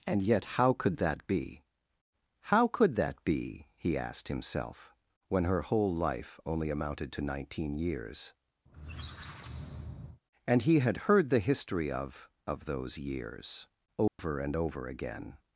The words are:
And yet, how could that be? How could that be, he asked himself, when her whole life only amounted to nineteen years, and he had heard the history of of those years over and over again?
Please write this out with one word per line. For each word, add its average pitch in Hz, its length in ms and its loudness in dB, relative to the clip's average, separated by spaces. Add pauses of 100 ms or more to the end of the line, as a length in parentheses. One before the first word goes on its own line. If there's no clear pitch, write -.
And 101 140 0
yet, 98 220 4
how 127 300 2
could 98 240 0
that 78 300 0
be? 73 340 -2 (840)
How 233 220 6
could 196 280 4
that 76 280 0
be, 64 520 -2
he 78 220 0
asked 60 300 -6
himself, 62 680 -6 (340)
when 92 180 2
her 90 160 2
whole 104 320 2
life 76 520 -2
only 80 240 0
amounted 73 440 -2
to - 80 -4
nineteen 71 560 -4
years, 73 560 -4 (2250)
and 123 160 4
he 156 180 6
had 113 280 0
heard 190 220 6
the 127 100 6
history 90 500 0
of 67 400 -8 (160)
of 76 200 -6
those 65 320 -4
years 65 720 -8 (300)
over 85 400 0
and 71 160 -2
over 71 320 -2
again? 57 520 -8 (180)